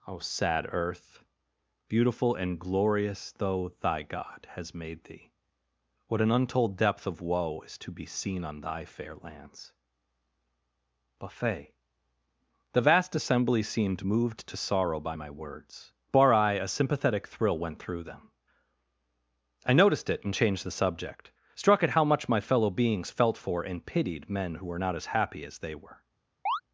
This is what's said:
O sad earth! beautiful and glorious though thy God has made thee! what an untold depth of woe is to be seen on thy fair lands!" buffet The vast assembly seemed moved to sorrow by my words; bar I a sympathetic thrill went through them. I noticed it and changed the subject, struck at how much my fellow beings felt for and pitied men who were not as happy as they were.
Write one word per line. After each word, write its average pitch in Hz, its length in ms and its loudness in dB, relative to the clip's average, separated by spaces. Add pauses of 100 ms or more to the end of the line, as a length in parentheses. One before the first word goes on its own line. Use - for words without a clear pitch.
O 92 120 -8
sad 82 520 0
earth! 87 520 -4 (640)
beautiful 120 480 2
and 90 240 -4
glorious 101 760 0
though 95 360 -2
thy 82 320 -4
God - 500 -10
has 85 220 -10
made 82 300 -10
thee! - 280 -20 (760)
what 110 140 0
an 110 100 4
untold 120 440 2
depth 101 320 2
of 82 140 -6
woe 85 400 -2
is - 160 -16
to - 140 -10
be 87 140 -10
seen 92 380 -6
on 76 180 -8
thy 80 240 -6
fair 78 300 -12
lands!" 76 580 -16 (1500)
buffet 98 560 -6 (1000)
The 123 80 4
vast 160 340 4
assembly 123 480 2
seemed 98 420 -2
moved 110 440 0
to - 100 -12
sorrow 90 440 0
by 80 140 -4
my 78 180 -8
words; - 640 -14 (180)
bar 135 220 8
I 107 200 4
a 98 140 0
sympathetic 110 600 0
thrill 101 300 0
went 80 220 -4
through 87 240 -6
them. 73 280 -16 (1300)
I 123 80 4
noticed 165 360 4
it 87 140 -2
and 98 120 -4
changed 101 300 2
the 92 60 -6
subject, - 600 -4 (240)
struck 202 280 4
at 143 80 0
how 156 140 4
much 147 240 2
my 113 100 4
fellow 110 320 2
beings 104 400 0
felt 117 260 2
for 87 260 -4
and 87 220 -6
pitied 90 440 -4
men 95 260 -2
who 85 100 -10
were 87 140 -6
not 92 160 0
as 80 120 -6
happy 98 380 -2
as 76 140 -16
they 78 160 -8
were. - 300 -18 (680)